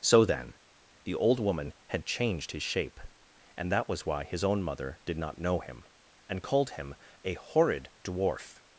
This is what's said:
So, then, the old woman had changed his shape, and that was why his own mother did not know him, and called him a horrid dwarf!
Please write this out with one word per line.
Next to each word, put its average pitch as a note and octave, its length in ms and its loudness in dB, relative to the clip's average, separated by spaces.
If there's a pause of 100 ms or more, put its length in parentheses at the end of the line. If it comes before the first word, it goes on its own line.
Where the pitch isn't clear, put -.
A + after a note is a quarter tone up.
So, A2+ 220 8
then, C2 300 -2 (480)
the F2+ 100 -4
old A#2 260 4
woman E2 340 0 (140)
had F2 200 -4
changed G2+ 440 -2
his D2+ 120 -6
shape, - 360 -4 (560)
and F2+ 160 -4
that A2 160 2
was F2+ 160 -4
why D2 200 -2
his F2 200 -4
own G2 200 2
mother C#2 420 -6
did E2 120 -2
not D#2 200 -6
know F2 220 0
him, A#1+ 260 -12 (420)
and F#2+ 140 -4
called C#3 300 2
him C#2 240 -10 (300)
a F#2 80 -2
horrid G#2 560 0 (120)
dwarf! F#2 580 -2 (180)